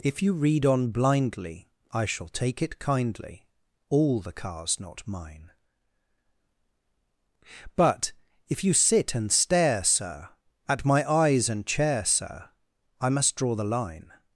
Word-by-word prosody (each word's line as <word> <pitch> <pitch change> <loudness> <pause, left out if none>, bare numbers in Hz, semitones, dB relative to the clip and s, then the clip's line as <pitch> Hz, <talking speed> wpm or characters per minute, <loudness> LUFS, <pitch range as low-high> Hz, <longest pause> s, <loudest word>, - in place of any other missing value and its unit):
If 140 +7 -2
you 200 0 +2
read 150 -3 +1
on 130 -3 +2
blindly, 115 -9 -2 0.2
I 115 -1 -2
shall 90 -3 -5
take 125 - -5
it 160 - -5
kindly, 125 -5 -5 0.4
All 140 -4 +2
the 90 -3 -13
car's 85 -3 -4
not - - -16
mine. 80 -3 -13 2.2
But, - - +2 0.3
if - - -5
you 190 -2 +2
sit 220 +4 +5
and 110 -4 -5
stare, 155 - +4
sir! - - +1 0.4
At - - -2
my 140 +1 +3
eyes 150 -6 +3
and 105 -2 -6
chair, 145 -5 0
sir! - - 0 0.5
I 125 - -1
must 140 0 +2
draw 125 -3 -2
the 110 -1 -4
line. 105 -7 -6
125 Hz, 140 wpm, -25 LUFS, 105-145 Hz, 2.2 s, sit